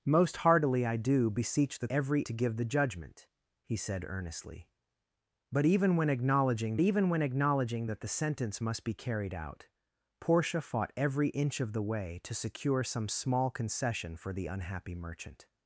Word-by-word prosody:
"Most 165 +5 +5
heartily 150 -7 +5
I 115 -1 0
do 125 0 +3
beseech 120 +6 0
the 120 - -4
every 145 +1 +1
to - - -7
give 115 -1 -1
the 120 - -1
judgment," 115 - -2 0.3
he 110 - -4
said 95 -2 -4
earnestly. 90 -4 -9 0.8
But 145 +3 +3
even 190 +2 +5
when 160 -2 +3
acknowledging 130 -4 +2
even 200 +1 +4
when 165 -2 +2
acknowledging 130 -4 +1
that 110 -2 -6
the 110 - -7
sentence 130 -8 -2
must 115 -1 -3
be 115 - -3
carried 105 -3 -5
out, 80 -6 -10 0.5
Portia 165 0 +2
fought 115 -7 -3
every 145 +1 +1
inch 145 0 -1
of 120 -5 -2
the 110 -1 -2
way 100 -5 -4
to 115 - -7
secure 130 +5 -1
some 115 -2 -3
small 130 +4 0
concession 110 -7 -3
for 95 +2 -8
the 95 -2 -5
unhappy 95 0 -7
merchant. 85 -1 -12
120 Hz, 170 wpm, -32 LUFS, 105-145 Hz, 0.8 s, Most